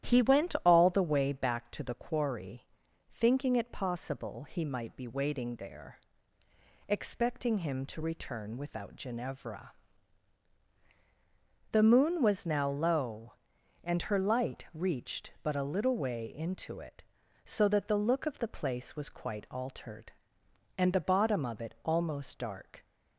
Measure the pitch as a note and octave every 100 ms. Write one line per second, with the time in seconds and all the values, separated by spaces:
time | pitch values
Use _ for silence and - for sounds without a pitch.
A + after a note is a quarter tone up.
0 | - B3 A#3 C#4 F4 - F3 E3+ F3+ G3
1 | E3+ D3 C#3 C#3 B2+ A#2+ - - C3 A#2+
2 | - D#3 C#3+ A#2 F#2+ A#2+ _ _ _ _
3 | _ - A#3 C4 C4 B3 A#3 - F#3+ F3+
4 | - C#3+ G#2+ A#2 C#3+ - D3+ B2+ A#2 -
5 | B2 C3 C#3+ C#3 A#2+ A#2+ G#2 D2 D2 -
6 | _ _ _ _ _ _ - - - G3+
7 | - - A#3+ - A#3+ G#3+ D#3+ C3 C3+ -
8 | D#3+ E3 - A#2 G#2 A#2+ C#3+ G#2 G2+ -
9 | C3 A#2+ B2+ C3+ A#2+ G2+ - - _ _
10 | _ _ _ _ _ _ _ _ _ _
11 | _ _ _ _ _ _ _ G#3+ G#3+ B3
12 | D4+ F4 A3+ G3 E3+ D3 C#3+ C#3+ E3 E3
13 | B2 G#2+ A#2 - _ _ _ _ F3 F3
14 | - G3+ F#3+ A#3+ E3+ B2 - D#3 F#3 C3
15 | - - - - D3+ C#3+ C#3 E3+ B3 A#3+
16 | C3+ A#2+ A2+ - E3 F#3 - F#2+ C2+ -
17 | - _ _ _ - - G#3 G#3 - G#3
18 | G#3 C4 D4+ - A3 - C#3 B2 - -
19 | C#3+ - B2 G#2+ - C3 B2+ - - G#2+
20 | - - _ _ _ _ _ - F#3 F3+
21 | D#3+ F#3 G#3+ G3+ B2+ A2 A2+ - - E3
22 | E3+ C#3+ C3+ - A#2 F#2+ - - _ _
23 | _